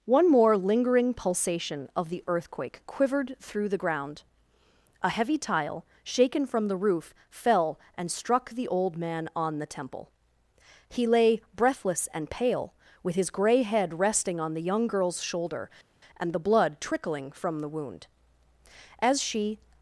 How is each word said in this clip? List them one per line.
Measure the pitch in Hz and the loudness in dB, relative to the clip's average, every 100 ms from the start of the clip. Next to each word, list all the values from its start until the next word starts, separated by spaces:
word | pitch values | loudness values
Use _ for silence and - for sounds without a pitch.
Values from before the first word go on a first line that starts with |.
One | - 262 359 | 4 4 6
more | 262 220 208 | 8 6 4
lingering | 190 226 247 247 247 | 2 2 4 4 2
pulsation | 240 190 180 - 170 - 147 131 | 0 -2 -2 -2 -4 -6 -8 -6
of | - 165 | -6 -4
the | 180 - | -6 -2
earthquake | 175 - - 127 - - | -2 -4 -10 -10 -12 -16
quivered | - 269 277 262 262 | 0 2 2 -4 -10
through | - 208 208 | -8 -4 -2
the | 185 | -2
ground. | 180 151 139 151 _ _ _ _ _ _ _ _ | -2 -2 -6 -12 _ _ _ _ _ _ _ _
A | 185 | -2
heavy | 175 233 302 | 0 0 0
tile, | - 170 151 165 - _ | 0 -2 -2 -8 -14 _
shaken | - - 254 208 185 | -6 4 4 4 0
from | 233 208 | 0 0
the | 190 | 0
roof, | 208 170 - _ _ | 0 0 -4 _ _
fell | - 240 196 160 135 - - | -4 2 2 2 -4 -14 -10
and | 175 | -8
struck | - - 247 247 | -6 0 -2 -2
the | 233 247 | -8 -2
old | 185 185 165 | 0 -2 -2
man | 165 165 160 170 | -6 -6 -6 -4
on | 160 151 | -4 -4
the | 151 | -8
temple. | - 131 - - _ _ _ _ _ - - _ | -10 -10 -12 -16 _ _ _ _ _ -20 -20 _
He | - 233 | -4 2
lay | 233 226 220 _ | 6 4 2 _
breathless | - 240 269 190 170 - | 2 2 2 -2 -2 -4
and | 165 151 | -6 -8
pale, | - 247 165 - _ _ _ | -2 0 0 -4 _ _ _
with | 180 175 | -4 -2
his | 180 | -2
gray | - 208 247 | 0 4 4
head | 214 220 175 160 | 4 0 0 0
resting | 196 214 - 170 | 0 2 -2 -4
on | 160 | -4
the | 160 | -4
young | 170 208 233 | -2 0 0
girl's | 196 180 170 | 0 0 -2
shoulder, | - 175 170 156 - - _ _ - - | -6 -4 -4 -6 -10 -16 _ _ -20 -6
and | 175 | -4
the | 170 | -2
blood | 175 220 160 151 | 4 4 4 -2
trickling | - 320 185 147 135 | -6 -6 -4 -6 -8
from | - 180 156 | -6 -6 -4
the | 147 | -6
wound. | 156 139 87 - _ _ _ _ _ - - - - | -8 -8 -12 -18 _ _ _ _ _ -20 -20 -20 -2
As | 233 277 | 0 0
she | - 226 208 220 _ _ | -2 -2 -4 -6 _ _